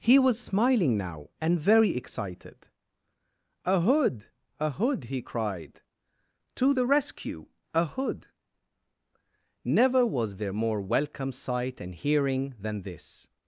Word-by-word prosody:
He 250 +4 +8
was 260 -4 +4
smiling 210 - +3
now 85 -7 -6
and 170 +2 +1
very 215 - +5
excited. 100 -7 -6 0.9
"A 185 -1 +3
Hood! 220 - +2 0.3
a 155 0 0
Hood!" 215 - -1
he 130 - -2
cried. 100 - -5 0.7
"To 270 +2 +3
the 255 -3 +2
rescue. 285 +1 0 0.3
A 165 +1 +4
Hood!" 270 - -3 1.4
Never 255 -1 +4
was 115 - -2
there 100 -1 -4
more 110 -1 0
welcome 135 +6 -1
sight 125 0 -2
and 90 +1 -7
hearing 135 - 0
than 105 -1 -4
this. 90 -3 -7
135 Hz, 125 wpm, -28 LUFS, -, 1.4 s, He